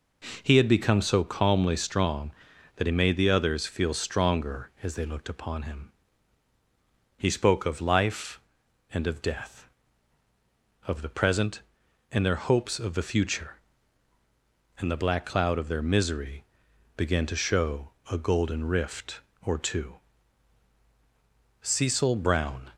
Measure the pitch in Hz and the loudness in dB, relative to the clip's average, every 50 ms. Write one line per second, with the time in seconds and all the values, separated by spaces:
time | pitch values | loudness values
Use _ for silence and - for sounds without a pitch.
0 | _ _ _ _ - - - - - - 135 131 123 113 117 101 - - 107 101 | _ _ _ _ -16 -14 -14 -6 4 6 8 8 8 8 4 4 6 4 4 4
1 | 95 - - 98 82 - - - 101 101 101 95 92 90 82 80 - - - 98 | 4 4 2 2 2 0 0 2 4 4 4 4 4 2 2 0 -2 -2 0 0
2 | 95 85 76 71 73 73 - _ - - - - - - _ - - 85 85 87 | 0 2 0 -4 -6 -10 -12 _ -20 -20 -20 -20 -20 -20 _ -2 -2 0 2 4
3 | 90 92 87 87 95 98 95 95 87 80 78 76 - - - - 90 80 76 - | 4 2 4 4 4 4 4 4 2 2 -2 -2 -4 -8 -4 -2 -2 -2 -2 -4
4 | - - - 98 92 90 87 82 73 71 69 67 65 - _ _ - 90 78 - | -6 -4 0 2 2 4 2 0 -2 -6 -8 -10 -12 -16 _ _ -10 -8 -6 -6
5 | 80 76 76 73 - - 85 - - 85 80 80 73 73 73 71 71 - _ _ | -6 -6 -8 -10 -10 -12 -12 -10 -8 -8 -8 -6 -8 -8 -10 -12 -14 -16 _ _
6 | _ _ _ _ _ _ _ _ _ _ _ _ _ _ _ _ _ _ _ _ | _ _ _ _ _ _ _ _ _ _ _ _ _ _ _ _ _ _ _ _
7 | _ _ _ _ - 95 - - - 104 92 - - 87 78 - 85 85 90 92 | _ _ _ _ -2 -2 -2 4 4 4 4 4 0 -6 -6 -2 0 2 2 4
8 | 98 110 - - - - - - _ _ _ _ _ _ _ _ _ _ - 90 | 2 2 -2 -6 -14 -14 -16 -18 _ _ _ _ _ _ _ _ _ _ -6 -4
9 | 78 87 80 78 - 85 73 - - - - - - _ _ _ _ _ _ _ | -2 -2 -4 -4 -4 -6 -6 -6 -10 -14 -18 -20 -20 _ _ _ _ _ _ _
10 | _ _ _ _ _ _ _ _ _ _ _ _ _ _ _ _ _ - 87 73 | _ _ _ _ _ _ _ _ _ _ _ _ _ _ _ _ _ -8 -6 -6
11 | 78 76 - - - 95 92 101 104 107 - - _ _ _ _ _ _ _ _ | -8 -10 -2 2 2 2 2 2 -2 -2 -6 -10 _ _ _ _ _ _ _ _
12 | _ _ - 110 95 92 90 85 - - 127 120 120 - - - 117 98 82 92 | _ _ 0 2 2 2 0 0 2 2 2 2 2 -4 -8 -6 -6 -4 -4 -4
13 | 90 - - 107 95 - - - 78 - - _ _ _ _ _ _ _ _ _ | -6 0 0 0 0 0 -4 -8 -8 -14 -18 _ _ _ _ _ _ _ _ _
14 | _ _ _ _ _ _ _ _ _ _ _ _ _ _ _ - 98 85 82 80 | _ _ _ _ _ _ _ _ _ _ _ _ _ _ _ -6 -4 -4 -2 0
15 | 92 90 90 85 - - - 98 87 87 85 82 78 76 80 78 76 82 95 104 | 0 0 0 -2 -4 -2 -2 0 0 0 0 -2 -4 -4 -4 -4 0 2 2 2
16 | 95 87 80 73 69 69 71 71 _ _ _ _ _ _ _ _ _ _ _ - | 2 0 -4 -6 -8 -10 -12 -14 _ _ _ _ _ _ _ _ _ _ _ -6
17 | 87 78 90 85 82 78 87 80 - - 104 90 82 78 73 69 69 73 _ _ | -2 0 0 0 0 -2 -4 -6 -2 0 0 0 0 0 -4 -8 -10 -14 _ _
18 | _ - 95 85 80 - 90 85 85 80 80 80 80 80 90 90 73 - - - | _ -6 -6 -4 0 0 2 2 2 0 -2 -4 -2 -2 -2 -2 -2 -4 -8 -14
19 | - - - - _ _ _ _ - 95 85 78 - - - 85 69 65 62 - | -14 -14 -16 -16 _ _ _ _ -4 -4 -4 -2 -4 -4 -4 -6 -6 -6 -14 -20
20 | _ _ _ _ _ _ _ _ _ _ _ _ _ _ _ _ _ _ _ _ | _ _ _ _ _ _ _ _ _ _ _ _ _ _ _ _ _ _ _ _
21 | _ _ _ _ _ _ _ _ _ _ _ _ - - - - 139 131 - - | _ _ _ _ _ _ _ _ _ _ _ _ -6 -4 -2 0 0 0 0 0
22 | 143 131 123 107 82 90 87 80 76 71 65 65 64 - - | 0 0 0 2 2 2 2 2 2 -2 -6 -10 -14 -16 -20